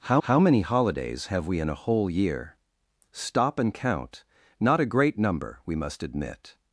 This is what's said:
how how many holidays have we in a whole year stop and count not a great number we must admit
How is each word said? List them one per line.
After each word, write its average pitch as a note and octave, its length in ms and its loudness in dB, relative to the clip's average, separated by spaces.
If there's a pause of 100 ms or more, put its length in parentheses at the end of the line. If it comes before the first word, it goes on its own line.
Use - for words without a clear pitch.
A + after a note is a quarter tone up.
how C3 180 2
how C3 140 4
many D3+ 260 6
holidays C#2 640 -2
have F2+ 200 -2
we F2 140 -2
in D#2 80 -2
a D2 120 -6
whole A2 280 0
year E2 480 -2 (560)
stop - 440 -2
and A#2 160 0
count E2 520 -6 (340)
not C#3 220 2
a A#2 120 -2
great C#3 240 2
number D#2 480 -2
we E2 120 -4
must D2+ 260 -6
admit C#2 540 -8 (160)